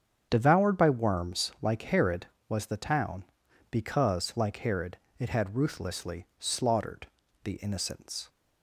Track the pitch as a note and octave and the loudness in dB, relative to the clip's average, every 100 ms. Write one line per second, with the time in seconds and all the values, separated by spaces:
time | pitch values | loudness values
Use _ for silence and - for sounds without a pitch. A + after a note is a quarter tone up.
0 | _ _ _ A#2 C3+ F3 G3+ F#3 E3 B2 | _ _ _ 4 6 6 4 4 4 4
1 | A2+ F2+ F2 F#2 - - A2 A2 - F#3+ | 2 2 -2 -4 -6 -2 -2 -2 0 2
2 | G#2 F2 - _ _ G#2+ - G#2+ - D3+ | 2 0 -8 _ _ -4 -4 -8 -2 -2
3 | F#2 F2 - _ _ _ _ A#2 G#2+ - | -2 -8 -14 _ _ _ _ -4 0 2
4 | B2 F2+ - - G#2+ - B2 F#2 E2+ - | 2 2 -2 -2 -2 -2 -2 -2 -4 -10
5 | _ _ B2 A#2+ G2 A2+ D3+ - F#2 - | _ _ -2 0 0 0 -2 -2 -8 -6
6 | F2+ E2+ - _ - - B2 A2+ - - | -8 -10 -12 _ -6 0 2 2 -2 -12
7 | - _ _ _ - F#2 G2+ G2 - - | -20 _ _ _ -8 -6 -4 -4 -6 -8
8 | - - - _ _ _ | -12 -12 -12 _ _ _